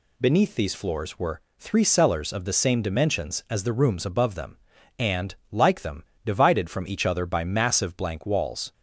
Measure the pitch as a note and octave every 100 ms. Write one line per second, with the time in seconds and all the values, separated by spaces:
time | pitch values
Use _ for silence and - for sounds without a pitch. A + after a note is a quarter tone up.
0 | _ _ B2+ E3 G#3 - G2 - G2 D#2
1 | D#2 - F2 D2+ _ _ - A3 G#3+ -
2 | D3+ D#2+ D2+ G2+ F#2+ - C3 A#2+ G#2 G2+
3 | D#3 - D#2+ - - A2 G#2 A2+ C#3 F2+
4 | G2 F#2 A#2+ F#2 A#1+ - _ _ _ -
5 | A2+ F#2 G2+ - _ G#2 D3+ F#3 D#2+ C#2+
6 | - _ - G2+ D3+ A#2 E2+ - F2+ F#2+
7 | F#2+ F2 F2 E2+ E2+ G#2 A#2 - F#2 -
8 | F2+ D#2+ G2+ G2 C#2+ A#1 - _